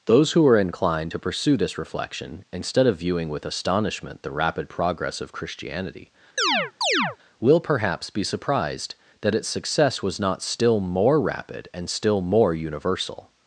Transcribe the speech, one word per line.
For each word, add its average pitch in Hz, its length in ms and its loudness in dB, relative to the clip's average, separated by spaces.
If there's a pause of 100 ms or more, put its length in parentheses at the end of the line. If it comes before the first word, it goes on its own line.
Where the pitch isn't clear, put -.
Those 139 260 6
who 160 160 6
are 120 100 8
inclined 85 540 0
to 85 100 -6
pursue 131 380 0
this - 200 -2
reflection, 73 760 -8
instead 107 340 2
of 107 80 4
viewing 85 320 -2
with 73 180 -6
astonishment 90 800 -4
the 67 80 -6
rapid 78 380 -2
progress 80 500 -4
of 69 140 -10
Christianity, - 760 -10 (1300)
will 147 180 6
perhaps 107 500 -2
be 101 140 -4
surprised 92 720 -4 (240)
that 104 160 0
its - 140 -2
success - 520 0
was 95 160 -4
not 95 240 0
still 117 380 2
more 98 400 2
rapid 73 540 -4
and 87 160 -8
still 104 320 0
more 92 320 4
universal. 80 760 -4 (160)